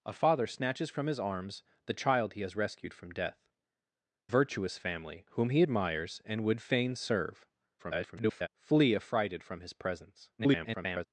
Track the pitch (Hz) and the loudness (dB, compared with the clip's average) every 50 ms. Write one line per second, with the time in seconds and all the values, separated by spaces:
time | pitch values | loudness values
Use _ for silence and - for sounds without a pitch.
0 | _ 110 104 - - 156 165 139 113 - - - 127 127 131 - 165 147 - 151 | _ -10 -2 2 4 4 4 4 0 -2 -2 -2 -2 -2 -2 -2 -4 -4 -4 -4
1 | 139 151 151 123 98 101 95 92 92 98 - - _ _ _ _ _ - 117 - | -2 -2 -2 -2 -2 -2 -2 -4 -6 -8 -12 -14 _ _ _ _ _ -8 -6 0
2 | - 139 131 123 110 101 - 104 101 92 90 104 104 107 - - - 90 - - | 2 2 4 4 2 -2 -4 -6 -6 -4 -2 -2 -2 -2 -2 -8 -12 -12 -12 -12
3 | - 87 85 95 90 82 - _ _ _ _ _ _ _ _ _ _ _ _ _ | -16 -10 -4 -4 -4 -4 -4 _ _ _ _ _ _ _ _ _ _ _ _ _
4 | _ _ _ _ _ - - 127 143 - - 113 95 90 - - - 92 85 82 | _ _ _ _ _ 2 4 4 4 4 0 -4 -4 -4 -6 -6 -6 -6 -6 -4
5 | 80 78 78 82 - _ - - 117 123 131 151 175 156 123 104 95 85 80 78 | -8 -10 -12 -14 -16 _ -2 0 0 2 4 4 4 4 4 2 2 2 0 -2
6 | 82 85 - - _ 107 107 110 110 107 110 113 - - 131 123 123 127 127 - | -4 -6 -10 -14 _ -6 -4 0 2 2 0 0 0 0 0 0 0 -2 -4 -6
7 | - - 117 98 80 - - - - _ _ _ _ _ _ _ - 87 - 85 | -2 -2 0 0 0 -4 -8 -14 -20 _ _ _ _ _ _ _ -10 -6 -4 -4
8 | - - - 110 117 110 - - 175 - _ _ _ - 151 151 151 127 107 95 | -6 -6 -8 -2 -2 -2 0 0 -6 -6 _ _ _ 2 4 6 6 6 4 2
9 | - - - 113 104 95 90 82 - - 92 85 87 82 - _ - 92 90 82 | 0 0 0 0 0 0 -4 -8 -8 -10 -12 -10 -10 -14 -16 _ -4 -4 -4 -4
10 | 82 - _ - - _ _ - 113 139 139 85 82 113 113 95 87 95 90 90 | -10 -20 _ -20 -20 _ _ 0 2 2 4 2 0 -6 -6 -4 -4 -4 -4 -4
11 | 85 _ | -4 _